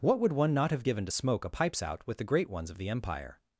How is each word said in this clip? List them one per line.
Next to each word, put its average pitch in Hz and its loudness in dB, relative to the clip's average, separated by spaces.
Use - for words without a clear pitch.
What 175 4
would 214 4
one 147 4
not 139 2
have 135 -2
given 110 0
to 87 -4
smoke 127 0
a 87 -6
pipes - -2
out 80 -6
with 117 -6
the 110 -4
great 160 0
ones 85 -6
of 85 -12
the 95 -6
empire! 80 -6